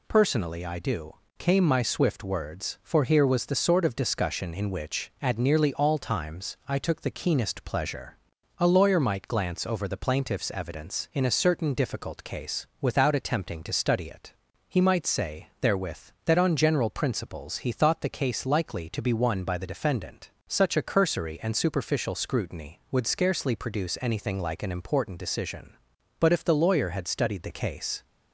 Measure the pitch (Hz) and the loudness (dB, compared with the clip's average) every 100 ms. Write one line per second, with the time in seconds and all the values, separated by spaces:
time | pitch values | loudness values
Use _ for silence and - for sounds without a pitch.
0 | _ 214 208 120 85 85 87 87 131 85 | _ 4 4 2 -2 -4 -6 -4 -2 -4
1 | 78 - _ _ - 190 175 127 120 - | -6 -16 _ _ 2 4 6 4 0 2
2 | 127 - 98 92 76 87 - - _ 156 | 2 2 -4 -4 -4 -8 -10 -10 _ 0
3 | 123 156 139 127 - 131 - 175 175 117 | 4 4 4 2 0 -2 2 4 2 0
4 | - - 80 - 87 82 104 90 76 - | -4 0 -2 -2 -6 -4 -2 -2 -4 -8
5 | - _ 131 113 127 156 151 - 147 156 | -8 _ -4 0 2 4 2 2 0 0
6 | - 101 76 85 - - - 139 - 160 | -2 -4 -4 -8 -10 -12 -4 -2 0 -2
7 | 131 - 180 147 110 - - 87 76 65 | -4 -2 0 2 0 -6 -4 -4 -4 -8
8 | 64 - _ _ _ _ 175 185 196 185 | -14 -20 _ _ _ _ 4 6 6 4
9 | 123 98 - 113 90 85 - 110 95 95 | 2 -2 -2 0 0 -4 -4 -4 -2 -2
10 | - 135 131 101 - 95 90 78 78 - | 0 0 0 -4 -4 -6 -6 -8 -8 -8
11 | - 143 131 - 180 175 156 131 127 - | -4 -2 0 2 2 2 -2 0 -2 -2
12 | 90 - - 80 73 - - _ 131 135 | -8 -10 -10 -10 -8 -10 -10 _ 0 4
13 | 139 143 - 113 90 82 78 - - 120 | 4 2 -2 -4 -2 -8 -6 -2 0 0
14 | 78 - - _ _ _ _ 180 185 185 | -2 -14 -20 _ _ _ _ 2 4 2
15 | - - 85 78 - _ 123 95 92 78 | 0 -2 -4 -6 -14 _ 2 2 -2 -6
16 | - _ - 165 185 156 156 156 113 - | -14 _ 2 4 4 4 4 4 0 0
17 | 139 113 - 76 69 - 123 - 151 160 | -2 -2 -6 -10 -8 -4 -4 2 2 2
18 | 147 - 135 - 131 151 165 95 82 - | -4 -2 -2 -2 0 0 0 -6 -6 -2
19 | 120 113 120 98 90 90 90 - 151 127 | 0 2 2 0 -2 -4 -4 -2 -2 -2
20 | 78 - - _ _ - 190 156 - - | -4 -16 -20 _ _ 0 2 2 2 2
21 | 185 - 80 78 110 113 160 - - 139 | 2 0 -4 -4 -4 0 0 0 -2 -2
22 | - 113 - 127 90 85 76 - _ 131 | -2 -4 -2 -2 -2 -8 -12 -16 _ -2
23 | 117 - 185 180 139 117 117 101 92 - | -2 0 0 0 -2 -2 -2 -2 -4 -2
24 | 123 110 110 98 85 82 98 90 - 143 | -2 -2 -2 -2 -2 -4 -4 -4 0 0
25 | 117 90 92 - 90 - - - _ _ | 0 -6 -6 -4 -4 -8 -14 -20 _ _
26 | _ _ 160 170 - 151 170 175 92 92 | _ _ 2 4 2 4 4 4 2 -2
27 | 90 - 123 98 85 - 98 73 - - | -4 -2 0 0 -6 -4 -4 -4 -8 -8
28 | _ _ _ | _ _ _